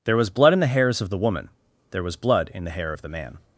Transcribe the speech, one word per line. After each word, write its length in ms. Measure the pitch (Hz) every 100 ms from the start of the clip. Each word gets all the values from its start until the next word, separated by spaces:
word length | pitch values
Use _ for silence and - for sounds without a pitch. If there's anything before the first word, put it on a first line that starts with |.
There 120 | - 113
was 140 | 107
blood 220 | 120 147
in 60 | 185
the 60 | 151
hairs 320 | 131 127 117
of 100 | 95
the 60 | 95
woman; 320 | 110 87 50 _ _ _ _
there 100 | 95
was 140 | 87
blood 340 | 82 120 110 80
in 100 | 92
the 80 | 85
hair 220 | 85 80
of 100 | 76
the 80 | 78
man. 300 | 80 69 - _